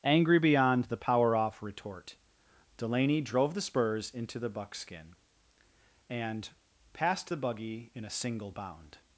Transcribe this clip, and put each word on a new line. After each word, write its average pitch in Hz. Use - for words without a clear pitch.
Angry 165
beyond 135
the 113
power 120
off 110
retort, 98
Delaney 131
drove 131
the 196
spurs 110
into 117
the 117
buckskin 92
and 113
passed 180
the 175
buggy 113
in 107
a 104
single 110
bound. 80